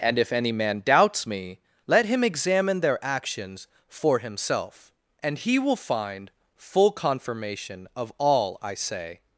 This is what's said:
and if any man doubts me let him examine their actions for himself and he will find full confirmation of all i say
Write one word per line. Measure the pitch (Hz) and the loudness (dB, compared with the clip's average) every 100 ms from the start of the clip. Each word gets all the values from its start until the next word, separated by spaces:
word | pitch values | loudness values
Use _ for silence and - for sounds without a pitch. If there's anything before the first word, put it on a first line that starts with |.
and | 117 120 | 2 2
if | 113 | 2
any | 120 120 | 0 0
man | 113 107 104 | 0 0 0
doubts | 113 147 208 - 117 | 4 6 6 2 -6
me | 101 90 92 _ _ | -6 -8 -14 _ _
let | - 185 | 2 2
him | 214 254 | 4 0
examine | 240 151 180 190 190 190 | 0 0 0 2 2 0
their | 160 123 | 0 0
actions | 131 135 - - 95 95 - _ _ | -2 -6 -6 -8 -10 -12 -18 _ _
for | - 156 123 | -2 2 2
himself | 113 101 - 123 92 - _ _ _ _ | -2 -8 -4 -4 -4 -14 _ _ _ _
and | 151 143 | -6 -4
he | 226 262 | 0 0
will | 277 247 | 2 -2
find | - 117 104 98 98 _ _ | -2 -4 -4 -10 -14 _ _
full | _ - 185 202 | _ -2 4 4
confirmation | 202 156 131 - 113 107 101 - 95 92 - | 4 -2 -2 -4 -6 -6 -8 -10 -14 -12 -10
of | 113 - | -10 0
all | 143 135 98 92 | 2 4 2 -4
i | 104 | -10
say | 98 - 98 82 90 _ | -8 -6 -6 -8 -14 _